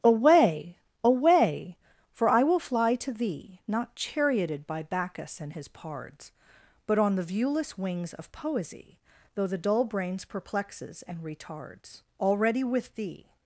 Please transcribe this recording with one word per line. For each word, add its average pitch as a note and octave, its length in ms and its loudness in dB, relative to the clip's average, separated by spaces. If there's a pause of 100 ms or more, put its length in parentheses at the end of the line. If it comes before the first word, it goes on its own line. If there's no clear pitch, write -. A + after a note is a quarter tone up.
Away! A3+ 720 6 (260)
away! A#3+ 720 4 (340)
for - 160 0
I A#3 180 4
will E4 160 4
fly A#3 360 0
to B3+ 160 -8
thee, G#3 560 -6
Not A3+ 280 -4
charioted F#3+ 680 0
by D#3+ 160 -6
Bacchus F3+ 580 -6
and D3 140 -8
his D3+ 160 -10
pards, - 640 -12 (540)
But G#3+ 140 2
on G3+ 160 4
the F#3 80 0
viewless B3+ 540 -2
wings F3+ 360 -4
of - 180 -14
Poesy, - 680 -6 (380)
Though G3 120 0
the F#3 100 -4
dull G#3 280 2
brains F#3+ 400 -4
perplexes - 800 -8
and E3+ 160 -10
retards: D#3 800 -12 (180)
Already G#3+ 440 2
with B3 320 -2
thee! - 360 -8 (160)